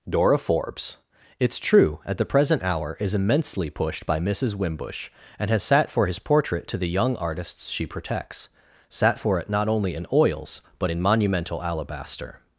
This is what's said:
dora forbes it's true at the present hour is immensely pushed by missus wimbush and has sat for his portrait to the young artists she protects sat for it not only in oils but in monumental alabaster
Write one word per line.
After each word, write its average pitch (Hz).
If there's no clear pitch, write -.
dora 90
forbes -
it's 123
true 92
at 95
the 113
present 139
hour 80
is 98
immensely 98
pushed -
by 80
missus 101
wimbush 82
and 104
has 110
sat 143
for 104
his 90
portrait 147
to -
the 87
young 107
artists 82
she -
protects -
sat 113
for 98
it -
not 104
only 104
in 82
oils 98
but 85
in 85
monumental 95
alabaster 73